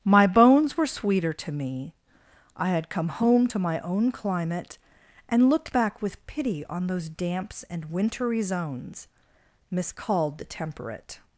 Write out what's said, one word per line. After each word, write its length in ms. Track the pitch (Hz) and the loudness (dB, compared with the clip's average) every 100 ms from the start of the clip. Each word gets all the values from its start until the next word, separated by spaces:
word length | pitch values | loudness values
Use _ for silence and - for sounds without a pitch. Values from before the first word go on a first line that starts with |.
My 220 | 196 202 | 6 6
bones 500 | 202 196 240 277 302 | 8 8 8 8 4
were 120 | - 311 | 0 -2
sweeter 440 | - 202 190 165 | -2 0 2 0
to 180 | 151 - | -4 -6
me. 420 | 147 135 131 147 _ _ _ _ _ _ - | -6 -6 -6 -10 _ _ _ _ _ _ -6
I 120 | 185 | -2
had 200 | 170 165 | -2 -2
come 200 | - 165 | -4 -4
home 380 | - 233 240 | 0 4 4
to 140 | 247 202 | 2 0
my 200 | 180 160 | -2 -2
own 300 | 170 190 240 | -2 0 0
climate, 680 | - 202 180 165 175 - - _ _ _ - - | -2 -4 -2 -2 -4 -8 -20 _ _ _ -20 0
and 220 | 233 254 | 4 4
looked 260 | 311 - | 4 0
back 280 | 254 220 - | 0 0 -2
with 240 | 208 - - | -8 -8 -12
pity 380 | - 262 156 - | -6 -4 -4 -6
on 200 | 170 185 | -6 -4
those 220 | 185 160 | -4 -6
damps 560 | 156 175 180 196 - - | -6 -4 -4 -8 -14 -12
and 240 | 175 156 | -10 -6
wintry 520 | 175 220 - 247 226 | -2 -2 -2 -2 -2
zones, 680 | 196 185 160 127 139 - - _ _ _ _ _ _ | -2 -4 -4 -8 -10 -16 -20 _ _ _ _ _ _
miscalled 680 | 180 180 - - 190 151 151 | -6 -6 -10 -2 0 0 -4
the 60 | |
temperate. 760 | - - 160 - 113 107 - - _ | -14 -8 -10 -8 -12 -12 -16 -20 _